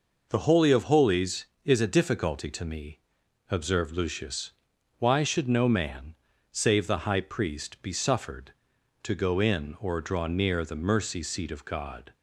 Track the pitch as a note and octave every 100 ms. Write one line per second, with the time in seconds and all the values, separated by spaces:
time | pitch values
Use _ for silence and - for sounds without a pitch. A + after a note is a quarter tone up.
0 | _ _ _ G#2+ C#3 E3 D#3+ B2 A#2 D3+
1 | B2 F2+ F#2 - - _ D3+ A#2+ A2 E3+
2 | - A#2 E2+ D2 D#2 - E2 D#2 D2+ -
3 | _ _ _ _ _ F#2+ D#2 F2+ D#2 E2
4 | E2 - - - - _ _ _ _ _
5 | A#2+ C#3 D3+ - B2+ A#2+ B2 G#2 D2 C2+
6 | C#2 - _ _ _ - A#2+ G#2 G2 F#2
7 | G#2+ F#2+ - - F#2 D2 - - G2 F2+
8 | - B2 - B1+ C2+ _ _ _ _ _
9 | - F#2 F#2+ F2+ A2 F2+ D2 D2+ F#2+ E2+
10 | D#2 F#2 E2 F2 G2 F2 D#2+ D#2 F2+ G#2+
11 | - F2+ D2+ - D#2+ D2 - D#2+ C#2+ B1
12 | - _